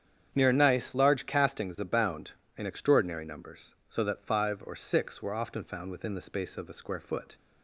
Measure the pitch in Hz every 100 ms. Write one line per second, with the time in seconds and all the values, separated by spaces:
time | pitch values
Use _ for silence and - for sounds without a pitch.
0 | _ _ _ 139 131 131 147 127 - 131
1 | 135 143 - 143 139 - 95 87 90 117
2 | 104 78 73 - _ - 104 - - 139
3 | 92 82 80 76 - 85 - _ _ -
4 | 104 98 - 107 107 101 - - - 160
5 | - - 101 110 117 110 90 87 92 90
6 | 107 95 - 101 90 - 85 - - 90
7 | - - - - _ _